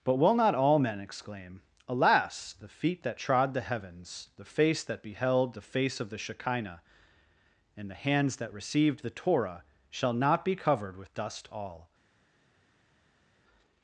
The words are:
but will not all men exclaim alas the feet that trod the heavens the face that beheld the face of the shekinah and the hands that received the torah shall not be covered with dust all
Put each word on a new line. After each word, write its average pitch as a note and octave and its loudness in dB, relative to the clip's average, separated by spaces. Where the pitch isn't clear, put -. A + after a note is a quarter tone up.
but C3 4
will E3+ 6
not A3 4
all C#3 6
men A2+ 0
exclaim F#2+ -14
alas C3 2
the G#2 -16
feet E3+ -4
that A#2 -4
trod C3 2
the B2+ -2
heavens F#2 -10
the G2+ -16
face D#3 2
that G#2+ -8
beheld B2+ 0
the G#2 -12
face C3 -2
of A2 -6
the G#2+ -8
shekinah A2 -6
and G#2 -10
the F#2+ -14
hands C#3 2
that A2 -8
received C#3+ 0
the A#2+ -4
torah A2 -2
shall B2 -2
not C#3+ 2
be F#3+ -2
covered G#2 0
with F#2+ -18
dust - -8
all F2+ -10